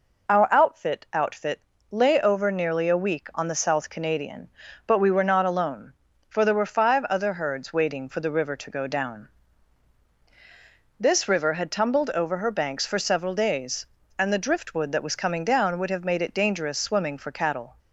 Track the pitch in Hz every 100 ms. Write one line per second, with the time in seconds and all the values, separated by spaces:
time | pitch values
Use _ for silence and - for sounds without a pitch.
0 | _ _ - 208 - 247 320 - 165 143
1 | - 160 147 - 151 - _ _ _ 214
2 | 254 311 208 202 202 185 170 165 170 175
3 | 196 156 - - 165 156 - 156 - -
4 | 160 156 143 - - _ - - - 214
5 | 196 190 190 190 185 180 165 117 127 _
6 | _ _ _ 220 214 208 202 - 220 269
7 | 247 190 202 175 156 135 - 160 156 143
8 | 131 170 156 156 143 139 - 143 135 143
9 | 127 107 104 _ _ _ _ _ _ _
10 | _ _ _ _ - - - _ _ _
11 | 226 349 - 185 156 160 170 - 226 277
12 | 285 - 160 180 226 202 143 139 - 202
13 | - 180 180 185 220 143 127 - - _
14 | _ - 196 202 202 349 - 165 151 151
15 | 151 - 180 170 165 262 196 175 185 185
16 | 180 175 175 190 208 185 151 143 - 208
17 | 160 143 147 - 160 135 120 - _